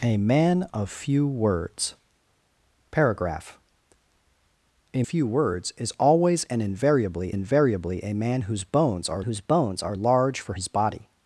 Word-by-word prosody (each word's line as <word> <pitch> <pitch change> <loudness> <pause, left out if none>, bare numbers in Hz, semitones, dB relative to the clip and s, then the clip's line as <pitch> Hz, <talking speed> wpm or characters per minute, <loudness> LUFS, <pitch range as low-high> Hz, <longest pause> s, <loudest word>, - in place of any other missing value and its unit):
A 115 -3 +2
Man 160 - +3
of 105 -3 -4
Few 145 +4 0
Words 105 -10 -1 1.0
paragraph - - -1 1.4
A 130 - +1
few 155 +3 -1
words 110 - -1
is 115 -3 -4
always 170 +4 +5
and 120 -2 -3
invariably 100 -4 0
invariably 100 -3 +1
a 105 0 -5
man 120 +5 -1
whose 105 -2 -5
bones 140 - +1
are 95 - -5
whose 110 0 -5
bones 115 - +1
are 105 - -5
large 125 +5 +2
for 100 - -8
his 95 0 -5
body. 105 0 -2
115 Hz, 140 wpm, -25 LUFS, 100-140 Hz, 1.4 s, always